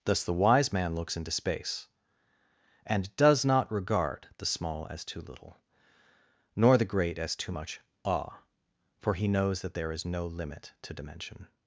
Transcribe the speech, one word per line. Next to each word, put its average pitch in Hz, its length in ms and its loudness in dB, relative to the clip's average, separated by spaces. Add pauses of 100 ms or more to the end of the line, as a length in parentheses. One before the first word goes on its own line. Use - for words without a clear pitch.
Thus, 101 180 2
the 90 100 -2
wise 113 400 4
man 90 220 0
looks 82 200 -4
into 82 160 -6
space, - 560 -6 (960)
and 101 300 -2
does 143 300 6
not 131 280 2
regard 95 560 -2 (100)
the - 80 -10
small 80 440 -4
as 82 140 -10
too - 160 -10
little, - 360 -16 (1000)
nor 120 220 8
the 107 80 4
great 87 320 0
as 80 180 -4
too - 160 -8
much; 78 300 -8 (240)
awe - 340 -2 (600)
for 104 160 0
he 98 140 0
knows 98 340 2
that 87 120 -8
there 82 180 -4
is 78 120 -6
no 87 220 -2
limit 82 460 -8 (100)
to - 120 -12
dimension. 80 540 -12 (180)